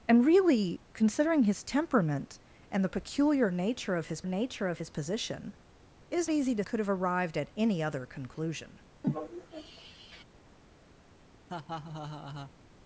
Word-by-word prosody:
And 235 Hz, +1 st, +8 dB
really, 310 Hz, -, +5 dB
considering 295 Hz, +7 st, +4 dB
his 205 Hz, -3 st, +1 dB
temperament 245 Hz, -, 0 dB, 0.3 s
and 200 Hz, -1 st, +1 dB
the 185 Hz, -, +1 dB
peculiar 265 Hz, -, +2 dB
nature 190 Hz, +2 st, -1 dB
of 165 Hz, -2 st, -3 dB
his 160 Hz, -2 st, -6 dB
nature 200 Hz, +2 st, -2 dB
of 170 Hz, -2 st, -4 dB
his 165 Hz, -1 st, -9 dB
position, 185 Hz, +9 st, -5 dB, 0.5 s
it -, -, -3 dB
is 345 Hz, -2 st, 0 dB
easy 280 Hz, -5 st, +2 dB
to 205 Hz, -, 0 dB
could 225 Hz, +4 st, -4 dB
have 215 Hz, -2 st, -1 dB
arrived 180 Hz, -3 st, 0 dB
at 145 Hz, -, -3 dB
any 215 Hz, -7 st, +2 dB
other 145 Hz, -4 st, -4 dB
conclusion. 150 Hz, +5 st, -8 dB
200 Hz, 120 wpm, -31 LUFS, 170-255 Hz, 0.5 s, And